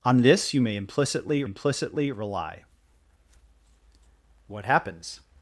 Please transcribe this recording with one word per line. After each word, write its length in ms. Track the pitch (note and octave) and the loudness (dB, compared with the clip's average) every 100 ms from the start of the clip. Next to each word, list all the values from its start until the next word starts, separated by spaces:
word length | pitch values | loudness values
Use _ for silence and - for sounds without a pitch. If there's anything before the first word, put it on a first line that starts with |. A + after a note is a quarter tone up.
On 180 | B2+ B2 | 4 6
this 320 | B2 - - | 6 6 2
you 80 | C#3 | 0
may 140 | A#2 | 0
implicitly 680 | G2+ G2 - C#3+ - D3+ D3 | -2 -4 -2 -2 -2 -2 -2
implicitly 680 | B2+ G2 D3 C3 D3+ E3 C#3+ | -4 -4 -4 -2 -4 -4 -4
rely." 540 | G#2 G#2 G2 D#2+ - _ _ _ _ _ _ _ _ _ _ _ _ _ _ _ _ _ _ _ | -4 -6 -6 -8 -12 _ _ _ _ _ _ _ _ _ _ _ _ _ _ _ _ _ _ _
What 180 | G#2 G#2 | -10 0
happens? 540 | D#3 - E2+ - - _ - | 0 0 -12 -18 -18 _ -20